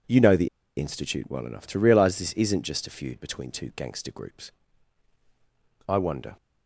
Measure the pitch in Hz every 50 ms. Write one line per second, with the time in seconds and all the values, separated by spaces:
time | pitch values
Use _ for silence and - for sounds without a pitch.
0 | _ - 120 127 117 104 95 85 85 - _ _ _ _ _ - 73 - - -
1 | 73 - - 76 - - - 65 58 60 55 50 - - - 98 107 117 113 104
2 | 98 92 90 - 92 - - - 113 101 101 85 - - 73 - - - - -
3 | 71 65 60 - - - - - 65 62 - - - 60 _ - 69 62 - -
4 | - 67 - - 50 50 _ _ - - _ _ _ _ _ _ _ _ _ _
5 | _ _ _ _ _ _ _ _ _ _ _ _ _ _ _ _ _ - 98 98
6 | 92 85 73 64 52 55 - _ _ _ _ _ _